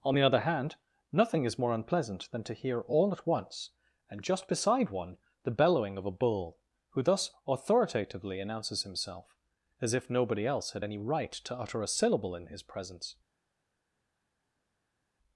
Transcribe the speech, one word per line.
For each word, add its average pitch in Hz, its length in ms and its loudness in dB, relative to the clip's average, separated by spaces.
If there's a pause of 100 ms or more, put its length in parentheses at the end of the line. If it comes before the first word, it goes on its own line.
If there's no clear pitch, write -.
On 135 120 2
the 139 80 6
other 131 200 6
hand, 147 360 -2 (340)
nothing 185 320 4
is 113 160 0
more 120 140 2
unpleasant 110 580 -2
than 117 140 -6
to 120 80 -6
hear 120 280 -2
all 165 300 4
at - 160 -4
once, 135 440 -2 (380)
and 104 140 -12
just - 260 -2
beside 220 420 2
one, 90 280 -6 (260)
the 123 80 -2
bellowing 120 460 2
of 95 80 -8
a 98 60 -2
bull, 95 460 -2 (320)
who 135 120 -2
thus 139 320 2 (140)
authoritatively 107 920 0
announces 98 440 -6
himself, 95 520 -10 (460)
as 117 120 0
if 127 160 -2
nobody 117 360 2
else 127 260 -2
had 104 140 -6
any 104 140 -6
right 120 340 -4
to - 240 -10
utter 117 260 -4
a 101 60 -2
syllable 110 480 0
in 87 120 -12
his - 160 -14
presence. 92 520 -12 (2250)